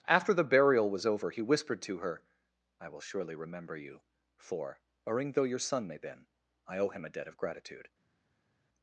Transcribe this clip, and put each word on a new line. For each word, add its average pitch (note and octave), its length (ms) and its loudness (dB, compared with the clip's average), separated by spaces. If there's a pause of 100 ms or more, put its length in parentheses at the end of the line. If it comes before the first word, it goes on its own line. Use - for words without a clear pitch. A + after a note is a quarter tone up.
After F3+ 260 4
the E3+ 100 4
burial C3 460 6
was G2 160 -4
over G#2 240 2
he A2 120 -6
whispered A#2+ 420 0
to F#2 160 -4
her, E2 240 -4 (560)
"I E2 100 -14
will D2 120 -14
surely E2+ 340 -6
remember E2 420 -10
you, C#2 240 -14 (340)
for, D2 460 -8 (260)
erring B2+ 260 -2
though C#3 100 4
your B2+ 160 -2
son B2 280 -4
may D#2+ 100 -10
been, - 280 -12 (420)
I F#2 120 -6
owe G2 100 2
him F#2 160 -8
a D#2+ 40 -10
debt D2+ 180 -8
of D#2 100 -16
gratitude." - 520 -8 (920)